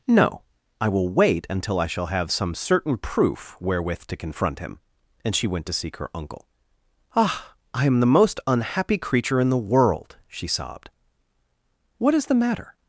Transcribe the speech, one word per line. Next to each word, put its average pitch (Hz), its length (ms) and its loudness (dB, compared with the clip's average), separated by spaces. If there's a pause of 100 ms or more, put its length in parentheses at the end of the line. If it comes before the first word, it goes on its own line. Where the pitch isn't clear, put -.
No, 220 340 4 (380)
I 110 100 0
will 95 200 2
wait 101 400 2
until 95 300 -2
I 85 80 0
shall 87 200 -6
have 87 240 -4
some 87 240 -2
certain 160 420 0
proof - 600 -2
wherewith 87 480 -4
to 90 100 -8
confront 80 420 -4
him." 60 200 -12 (440)
And 113 120 -2
she 113 120 0
went 87 180 -4
to - 80 -8
seek - 240 -8
her - 160 -8
uncle. - 320 -10 (680)
"Ah, - 380 0 (200)
I 127 120 0
am 127 140 4
the 120 60 4
most 170 420 4
unhappy 135 500 -2
creature 127 420 0
in 127 100 4
the 131 80 2
world!" 110 580 2 (120)
she - 200 -10
sobbed. - 420 -8 (1080)
"What 277 160 2
is 302 140 0
the 269 60 2
matter?" 240 420 0 (120)